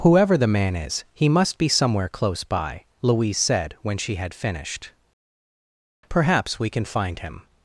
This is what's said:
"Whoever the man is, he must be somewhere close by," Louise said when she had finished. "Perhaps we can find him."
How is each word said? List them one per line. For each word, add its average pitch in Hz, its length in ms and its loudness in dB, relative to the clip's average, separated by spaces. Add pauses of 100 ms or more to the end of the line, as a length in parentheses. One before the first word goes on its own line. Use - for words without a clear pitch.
"Whoever 185 340 6
the 123 120 2
man 98 280 2
is, 78 280 -8 (100)
he 151 160 2
must 175 300 2
be 160 80 0
somewhere 107 420 0
close 98 340 -4
by," 80 420 -6 (180)
Louise 113 340 0
said 85 460 -2
when 104 140 -4
she 107 180 -6
had 90 180 -6
finished. - 600 -8 (1160)
"Perhaps 165 500 0
we 113 80 -2
can 110 160 -4
find 95 360 -4
him." - 260 -14 (180)